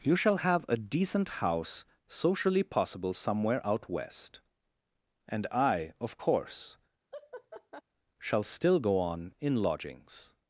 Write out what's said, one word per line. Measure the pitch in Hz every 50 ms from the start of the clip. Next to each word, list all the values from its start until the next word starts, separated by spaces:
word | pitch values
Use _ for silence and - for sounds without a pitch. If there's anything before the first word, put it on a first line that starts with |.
| -
You | 139 170
shall | 180 - 220 202
have | 180 - 185 175 170 -
a | - 117
decent | 113 107 101 - 165 190 185 - 202 196 -
house | - - 107 87 85 82 80 - - - - _ _ _ _
socially | _ - - - 120 95 - - 95 92 92 -
possible | _ - 107 92 - - 95 92 92 90
somewhere | - - 117 104 104 107 107 120 131 -
out | 104 107 110 -
west; | - 90 76 - - - - - - - - _ _ _ _ _ _ _ _ _ _ _ _ _ _ _ _ _ -
and | - 107 101 -
I, | - 120 135 135 104 85 80 80 - _
of | 120 113 -
course, | - - 175 139 87 - - - - - - - _ _ _ _ _ _ _ - - - _ - 466 _ _ - - _ _ - 285 _ _ _ _ _ _ _ _
shall | - - - 107
still | 104 - - - - 175 185 170
go | 120 104 98 92
on | 90 85 85 85 85 90 _ _
in | 139 143 135
lodgings. | 117 98 87 78 76 - 73 64 64 - - - - - - _ _ _